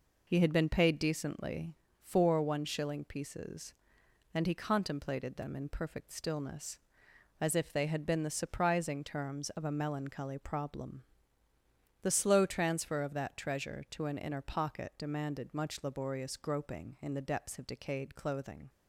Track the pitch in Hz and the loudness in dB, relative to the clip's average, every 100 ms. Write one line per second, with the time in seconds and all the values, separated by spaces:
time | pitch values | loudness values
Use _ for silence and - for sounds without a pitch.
0 | _ _ _ 175 170 165 160 - 165 151 | _ _ _ 6 6 6 4 8 6 6
1 | 156 156 147 - - - 160 156 _ _ | 0 0 -4 -4 -4 -4 -6 -10 _ _
2 | - 190 175 160 151 147 147 - 147 147 | 0 6 6 6 4 0 0 -2 -2 -4
3 | 143 143 143 - - 156 - _ _ _ | -6 -6 -6 -8 -8 -10 -12 _ _ _
4 | _ _ _ 165 165 170 - 214 185 143 | _ _ _ 0 0 0 2 2 2 -4
5 | - 131 127 - - 135 143 - 160 - | -2 -2 -2 -6 -6 -6 -6 -4 -4 -6
6 | - - - 151 139 151 - - _ _ | -12 -6 -4 -2 -4 -6 -10 -12 _ _
7 | - - _ _ 156 165 156 147 147 156 | -20 -20 _ _ 2 2 2 0 0 0
8 | 151 160 156 - 165 - 175 175 160 143 | 2 0 0 -2 -4 2 4 4 0 -4
9 | 143 147 139 139 143 - 151 147 151 143 | -4 -4 -4 -4 -6 -4 -2 0 0 -2
10 | 139 - 135 135 - 151 143 139 131 135 | -6 -6 -6 -6 -4 -4 -4 -6 -10 -12
11 | - _ _ _ _ _ _ _ _ _ | -18 _ _ _ _ _ _ _ _ _
12 | 190 - 202 196 190 - 165 165 - 151 | 2 4 8 8 8 4 2 2 0 -2
13 | 143 147 135 - - 139 - 156 147 - | 0 -2 -4 -4 -2 -2 -4 -8 -10 -4
14 | 151 143 - 143 - - 156 - - - | -4 -2 -4 -6 -4 -2 -2 -4 -10 -8
15 | 147 151 151 139 120 151 151 - 143 131 | -4 -2 -2 -4 -4 -4 -4 -4 -6 -4
16 | 135 135 131 - - 147 - 92 87 131 | -4 -4 -6 -6 -2 -2 -2 -8 -10 -8
17 | 147 139 135 143 - - 127 131 - 135 | -4 -4 -2 -4 -4 -10 -10 -10 -4 -4
18 | 139 - 151 139 131 76 135 _ | -6 -6 -4 -4 -6 -12 -16 _